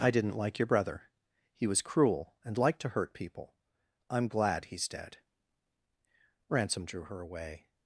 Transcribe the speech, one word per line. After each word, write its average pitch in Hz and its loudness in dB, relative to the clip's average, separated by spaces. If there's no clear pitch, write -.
"I 123 6
didn't 110 2
like 107 -4
your 120 2
brother. 101 0
He - -2
was 98 2
cruel 101 2
and 113 -4
liked 127 4
to 135 -4
hurt 101 -2
people. - -12
I'm 120 0
glad 104 0
he's - -6
dead." - -12
Ransom 101 0
drew 85 -8
her 95 -12
away. 82 -12